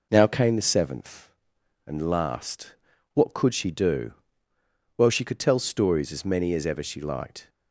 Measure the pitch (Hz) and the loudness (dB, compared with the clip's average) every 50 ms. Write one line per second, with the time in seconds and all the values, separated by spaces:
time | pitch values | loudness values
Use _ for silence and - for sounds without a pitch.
0 | _ _ 107 107 107 107 - - 123 117 113 110 - - - 98 85 67 67 60 | _ _ 6 6 6 6 4 0 2 2 2 2 0 2 2 2 0 0 -4 -12
1 | - - - - - _ _ _ _ _ _ _ _ _ _ _ _ - 73 76 | -12 -16 -20 -20 -20 _ _ _ _ _ _ _ _ _ _ _ _ -8 -6 -4
2 | 78 82 87 85 80 69 60 - - - - - - - - _ _ _ _ _ | -2 0 0 0 0 -2 -4 -8 -8 -12 -12 -12 -14 -20 -20 _ _ _ _ _
3 | _ _ _ 143 - - _ - - 127 - - - 95 76 - 98 87 76 65 | _ _ _ 0 0 2 _ 0 0 0 0 0 -6 -6 -2 0 0 0 0 -2
4 | 58 57 - _ _ _ _ _ _ _ _ _ _ _ _ _ _ _ _ - | -6 -8 -14 _ _ _ _ _ _ _ _ _ _ _ _ _ _ _ _ 2
5 | 120 120 - - 123 - 120 - - 147 131 123 - - - - 107 92 85 78 | 2 4 4 0 -4 -6 -8 -2 2 2 2 2 0 -2 0 0 2 2 2 0
6 | 69 - 78 71 - 98 95 90 90 87 87 80 73 82 76 71 71 - - 71 | -2 -4 -8 -8 -4 -2 0 0 0 0 -2 -2 -2 -4 -4 -4 -8 -10 -10 -8
7 | 73 73 69 64 73 - _ - - _ _ _ _ _ | -8 -6 -6 -6 -8 -12 _ -20 -20 _ _ _ _ _